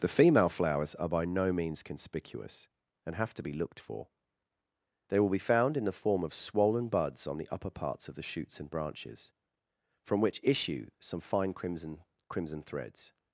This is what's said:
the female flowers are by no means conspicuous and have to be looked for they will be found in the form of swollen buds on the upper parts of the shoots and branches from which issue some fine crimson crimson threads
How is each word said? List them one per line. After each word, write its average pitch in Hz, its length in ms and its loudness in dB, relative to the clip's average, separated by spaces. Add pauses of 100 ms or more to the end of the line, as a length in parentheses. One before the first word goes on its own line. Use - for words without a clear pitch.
the - 200 4
female 139 280 8
flowers 76 460 0
are 85 140 -2
by 85 160 2
no 92 280 2
means 82 300 -2
conspicuous - 840 -8 (380)
and 85 100 -6
have 110 200 -4
to - 80 -8
be 73 100 -6
looked 80 260 -6
for 53 280 -10 (1000)
they 98 100 4
will 101 100 6
be 95 180 0
found 123 300 4
in 123 60 -2
the 98 160 -2
form 98 240 2
of 82 100 -4
swollen 110 560 2
buds 78 380 -2
on 73 100 -4
the 80 140 -6
upper - 180 -6
parts - 400 -6
of - 80 -12
the - 60 -10
shoots - 400 -8
and 73 80 -10
branches 76 640 -8 (680)
from 104 200 2
which 107 200 2
issue 78 460 0 (120)
some - 200 -6
fine 95 320 0
crimson 80 520 -6 (260)
crimson 78 320 -4
threads - 500 -10 (220)